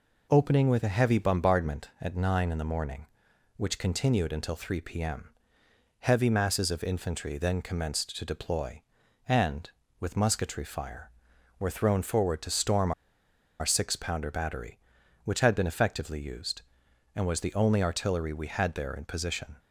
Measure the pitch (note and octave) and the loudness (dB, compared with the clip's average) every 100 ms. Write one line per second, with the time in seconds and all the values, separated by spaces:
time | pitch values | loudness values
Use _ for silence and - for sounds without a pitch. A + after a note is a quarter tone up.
0 | _ _ _ D3 C#3+ C#3 C3+ A#2+ G#2+ F#2+ | _ _ _ 4 6 4 4 4 2 2
1 | B2 A2+ G2 F#2 F#2 F#2 D#2+ C#2 - _ | 4 4 4 4 4 4 2 -6 -10 _
2 | F2 F2+ F#2+ F#2 F2 D#2+ D#2 D#2+ D2+ C#2 | -6 0 2 2 0 -2 -2 -2 -4 -8
3 | D2+ _ _ _ _ - G2 - G2 F2 | -16 _ _ _ _ -6 -4 -2 -2 0
4 | C3+ A2+ D#2+ D#2 - E2 - F2 - E2+ | 2 2 0 -2 -6 -8 -4 -6 -4 -6
5 | E2 D2 - _ _ _ _ _ _ _ | -4 -6 -12 _ _ _ _ _ _ _
6 | - B2 B2 G#2 G2+ - F2+ E2+ F#2+ F#2 | 2 4 4 4 2 0 -2 -2 -2 -2
7 | - E2 D2+ D2 F2 F#2 - F2 D#2+ C#2+ | -4 -6 -6 -2 0 0 -2 -4 -2 -4
8 | - - E2 D#2+ - E2 C2 - _ _ | -6 -8 -6 -6 -2 -2 -2 -10 _ _
9 | _ _ - B2+ F2 D2 - _ _ _ | _ _ 0 2 2 -2 -12 _ _ _
10 | F2+ G2 G#2+ - - - - - C2+ A#1 | -4 2 2 2 -4 -6 -8 -8 -8 -12
11 | - _ _ _ _ _ F#2 - A2 G2 | -18 _ _ _ _ _ -4 2 4 4
12 | - A2+ F#2 D#2+ - - - G2+ F#2 D#2+ | 2 0 2 -2 -4 -2 2 2 2 -2
13 | _ _ _ _ _ - D#2 - - - | _ _ _ _ _ -8 -2 0 0 -4
14 | - E2 D2+ E2 D#2+ C#2 A1+ - _ _ | -4 -4 -4 -4 -4 -6 -12 -16 _ _
15 | _ _ - G2 B2 G2+ F2+ - A2 - | _ _ -4 2 2 4 0 2 0 0
16 | - D2+ C#2+ A#1+ - - _ _ _ _ | -8 -8 -8 -8 -8 -10 _ _ _ _
17 | _ - F#2 E2 F2+ G2+ G#2+ G#2+ F2+ - | _ -2 0 0 -2 2 4 4 2 0
18 | G2+ F2 D#2+ D2+ D#2 - F2+ D2+ C#2 C#2+ | 0 0 -2 -6 -6 0 0 0 -6 -8
19 | D2+ E2 E2+ - - D2 _ | -8 -6 -4 -6 -10 -18 _